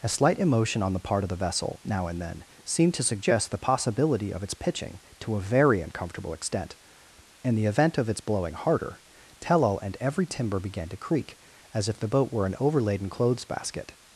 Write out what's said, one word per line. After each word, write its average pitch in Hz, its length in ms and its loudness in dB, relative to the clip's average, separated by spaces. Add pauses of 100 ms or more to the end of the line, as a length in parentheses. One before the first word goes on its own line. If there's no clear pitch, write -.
A 113 60 -2
slight 151 300 4
emotion 117 420 4
on 95 120 0
the 92 60 -2
part 98 240 0
of 92 60 -4
the 92 60 -2
vessel, - 480 -2
now 92 240 -2
and 85 140 -6
then, 82 220 -8 (200)
seemed 170 320 2
to 135 80 -2
suggest 107 480 0
the 104 60 -2
possibility 123 760 0
of 92 80 -6
its 101 140 -6
pitching - 440 -6 (200)
to 113 160 -4
a 104 40 0
very 117 420 4
uncomfortable - 520 -8
extent - 420 -6 (680)
in 123 120 2
the 107 100 2
event 147 320 4
of 117 120 0
its 107 120 -2
blowing 90 320 0
harder; - 480 -2 (380)
tell 170 240 4
all 101 160 2
and 98 200 -6
every 143 260 -2
timber 101 340 -2
began 95 300 -6
to 92 80 -8
creak, - 400 -4 (360)
as 107 140 0
if 110 120 -4
the 113 80 -2
boat 135 260 2
were 104 120 2
an 95 140 0
overladen 107 500 2
clothes 123 360 0
basket. - 480 -8 (220)